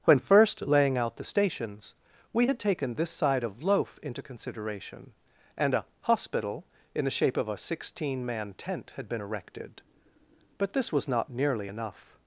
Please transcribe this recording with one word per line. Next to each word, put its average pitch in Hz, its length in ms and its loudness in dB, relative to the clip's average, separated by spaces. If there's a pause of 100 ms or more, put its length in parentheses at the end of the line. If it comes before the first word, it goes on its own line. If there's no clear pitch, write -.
When 147 140 8
first 214 440 6
laying 143 340 4
out 120 200 -2
the 120 60 -10
stations, 113 680 -4 (400)
we 240 140 2
had 240 140 0
taken 147 360 0
this 156 160 0
side 135 320 2
of 113 200 -6
loaf 185 400 0
into 127 200 -8
consideration, 110 880 -8 (440)
and 143 180 2
a 107 120 -2 (160)
"hospital" 120 640 -2 (280)
in 147 100 0
the 135 60 2
shape - 260 0
of 120 120 0
a 104 100 -4
sixteen 135 680 -6
man 110 300 -4
tent - 420 -8
had 107 120 -10
been 110 140 -4
erected; 104 600 -10 (760)
but 196 160 -2
this - 180 -2
was 143 160 0
not 123 240 0
nearly 120 380 -2
enough. 107 600 -10